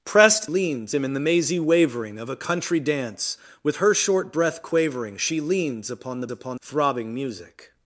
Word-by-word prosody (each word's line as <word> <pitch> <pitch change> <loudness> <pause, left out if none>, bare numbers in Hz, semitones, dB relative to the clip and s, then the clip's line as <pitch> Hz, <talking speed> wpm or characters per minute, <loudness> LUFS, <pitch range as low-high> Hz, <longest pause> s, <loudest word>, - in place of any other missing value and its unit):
Pressed 215 +1 +7
leans 145 - -2
him 140 -2 0
in 135 - -3
the 135 - -3
mazy 170 +2 +2
wavering 140 -10 +2
Of 115 - -10
a 135 - -6
country 175 -1 -1
dance, 135 - -3 0.3
with 150 0 -1
her 205 +3 +5
short 195 -4 +2
breath 165 +1 0
quavering 125 -11 -1
She 160 +8 0
leans 150 - -2
upon 125 +1 -9
the 125 - -6
upon, 125 +1 -9
throbbing 135 -6 -2
Music. 130 -5 -10
145 Hz, 175 wpm, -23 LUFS, 125-170 Hz, 0.3 s, Pressed